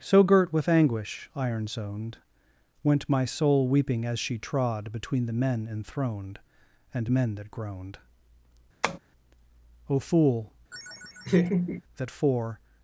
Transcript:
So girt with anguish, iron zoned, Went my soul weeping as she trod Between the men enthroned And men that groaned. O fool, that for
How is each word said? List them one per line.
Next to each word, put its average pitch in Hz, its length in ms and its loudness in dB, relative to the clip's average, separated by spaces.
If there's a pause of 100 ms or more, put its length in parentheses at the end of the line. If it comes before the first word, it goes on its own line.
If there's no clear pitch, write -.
So 196 200 8
girt 190 280 4
with 156 160 0
anguish, 147 680 2
iron 117 320 -2
zoned, 107 500 -8 (680)
Went 147 240 2
my 135 160 2
soul 139 440 2
weeping 131 360 0
as 117 160 -4
she 117 200 -6
trod 113 520 -4
Between 117 360 -2
the 113 60 -4
men 120 340 -2
enthroned 107 720 -6 (520)
And 117 200 -4
men 127 260 0
that 104 160 -12
groaned. 98 480 -10 (1900)
O 135 120 0
fool, 131 560 2 (1400)
that 127 120 -6
for 120 520 -2 (220)